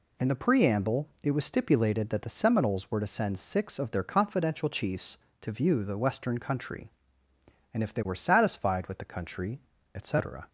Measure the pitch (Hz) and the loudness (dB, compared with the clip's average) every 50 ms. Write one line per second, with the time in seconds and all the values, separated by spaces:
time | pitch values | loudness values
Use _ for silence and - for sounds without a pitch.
0 | _ _ _ _ 127 127 135 - - 240 262 269 202 131 107 104 95 110 113 139 | _ _ _ _ 0 0 0 0 2 2 4 6 6 6 4 4 2 2 0 0
1 | 147 - _ _ - 147 143 151 - - - 254 247 - 156 117 113 107 104 110 | -2 -4 _ _ -2 0 0 0 -2 0 -2 -2 4 4 4 4 4 2 2 0
2 | 107 110 - 104 - 113 - - - 226 247 214 139 104 98 92 - _ 113 107 | 0 -2 -2 -4 -2 -4 -2 2 4 4 4 4 2 2 0 -2 -4 _ -2 -2
3 | 104 98 - - 110 101 98 92 - - - 202 208 - - - 139 117 - 98 | -2 -2 -2 -2 -2 -2 0 0 0 0 0 0 -2 -2 -4 -4 -4 -2 -2 -2
4 | 92 - - 196 208 208 - 190 170 160 151 - - 147 - - - 98 92 90 | -2 2 2 0 0 2 0 0 0 0 -2 -2 -4 -4 -2 -2 -2 -2 -2 -2
5 | - - - - _ _ _ _ - 117 107 - - 185 165 117 101 101 101 104 | -4 -6 -6 -6 _ _ _ _ -8 -8 -4 0 2 2 2 2 0 -2 -2 0
6 | 120 131 - - - 127 120 120 - - 135 123 - - - - - - _ _ | 0 0 0 0 -4 -4 -4 -4 -2 -4 -4 -4 -4 -8 -10 -12 -12 -18 _ _
7 | _ _ _ _ _ _ _ _ _ - _ _ _ _ - 110 110 107 - - | _ _ _ _ _ _ _ _ _ -20 _ _ _ _ -4 -4 -4 -2 -2 -4
8 | 107 95 92 - - - 180 220 226 196 - - - 98 92 92 90 - 95 - | -2 -2 -2 -2 4 4 6 6 6 4 0 0 0 0 0 0 -2 -6 -8 -10
9 | - - - 90 85 - - - 90 101 123 151 _ _ _ _ _ _ _ - | -10 -8 -8 -8 -8 -8 -6 -6 -4 -4 -6 -8 _ _ _ _ _ _ _ -10
10 | - - - 131 - - - 67 - _ | -6 -2 -2 0 -2 -2 -10 -12 -14 _